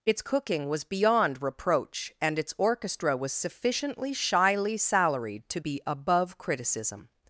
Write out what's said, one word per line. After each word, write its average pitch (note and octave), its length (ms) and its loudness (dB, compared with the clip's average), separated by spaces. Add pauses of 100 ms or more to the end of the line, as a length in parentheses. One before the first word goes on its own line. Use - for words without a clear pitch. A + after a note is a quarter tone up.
Its A3 200 0
cooking E3 480 0
was D3+ 160 -2
beyond G3 560 2
reproach, - 800 -2
and D#3 160 0
its D3+ 200 -4
orchestra F#3 600 0
was C3+ 160 -4
sufficiently C4 800 -2
shyly G3+ 640 2
salaried C3 720 0
to F3 100 -4
be D3+ 300 -4
above F3 520 0
criticism. A2+ 720 -6 (220)